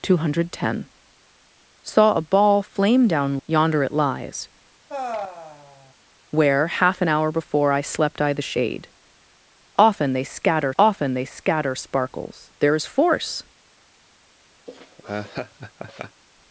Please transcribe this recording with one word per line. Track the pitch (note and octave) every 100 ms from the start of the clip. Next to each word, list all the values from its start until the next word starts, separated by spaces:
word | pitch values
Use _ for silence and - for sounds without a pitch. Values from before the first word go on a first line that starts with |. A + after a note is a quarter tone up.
Two | - F3+
hundred | D#3 D#3 E3+
ten | - A2+ G#2+ - _ _ _ _ _ _ _ _ _
'Saw | - - G#3+
a | -
ball | D#3+ G3 G#3 G3+
flame | G3 - G3 B3+ A#3
down | D#3 C#3 C#3 -
(yonder | D#3 D#3+ D#3
it | C#3
lies) | D3+ C#3+ C3 - - - _ _ _ _ C#4 B3+ A3 G3 F3 D#3 D3 C#3+ C#3 C3+ _ _ _ _
Where, | D3+ D3 C#3 E3
half | - F#3 F#3+
an | E3+
hour | D3+ D#3
before, | D#3+ - D3+ C#3+
I | C#3
slept | C#3+ - D3+ -
i' | D3
the | C#3+
shade: | - - B2 - - _ _ _ _ _ _ _ _ -
Often | A3 G3 C#3
they | C3
scatter | C3 - F3+ D#3+ C#3+ C3+
Often | G#3+ G3+ C#3
they | B2+
scatter | B2+ - - D#3 C#3 C3
sparkles: | - C#3 B2+ - - - - _
there | D3
is | D#3
force! | - - F4 - - - - _ _ _ _ _ _ _ _ _ _ _ - - - - - G#2 G#2 - B2 _ A2+ _ - - - _ _ _ _